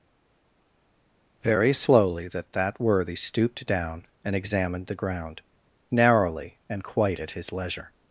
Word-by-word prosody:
Very 140 - +3
slowly 90 -9 +5
that 85 - -9
that 95 +5 -2
worthy 95 -7 +1
stooped 115 +5 +1
down 85 -3 -4 0.2
and 100 0 -3
examined 95 -2 0
the 105 - -7
ground, 90 -5 -7 0.5
narrowly 115 -8 +3
and 100 -2 -7
quite 100 -7 -1
at 80 - -8
his 85 - -3
leisure. 90 -1 -6
95 Hz, 125 wpm, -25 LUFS, 85-105 Hz, 0.5 s, slowly